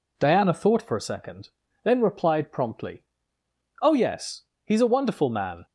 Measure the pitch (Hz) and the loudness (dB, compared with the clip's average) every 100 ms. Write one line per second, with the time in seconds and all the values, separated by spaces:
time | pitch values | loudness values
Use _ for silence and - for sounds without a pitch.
0 | _ _ 143 180 185 156 202 226 - 107 | _ _ 2 4 2 2 0 0 -2 -6
1 | - 101 - 90 - _ _ _ 208 247 | -6 -10 -12 -18 -20 _ _ _ 0 2
2 | 214 - 170 156 147 - 120 - 95 - | 2 0 0 0 -4 -6 -6 -6 -12 -14
3 | _ _ _ _ _ _ _ - 285 294 | _ _ _ _ _ _ _ 0 2 2
4 | 156 - - - _ _ _ 214 240 254 | 0 -2 -12 -16 _ _ _ 0 2 2
5 | 269 - 139 110 92 87 87 | 0 -2 -2 -2 -6 -10 -18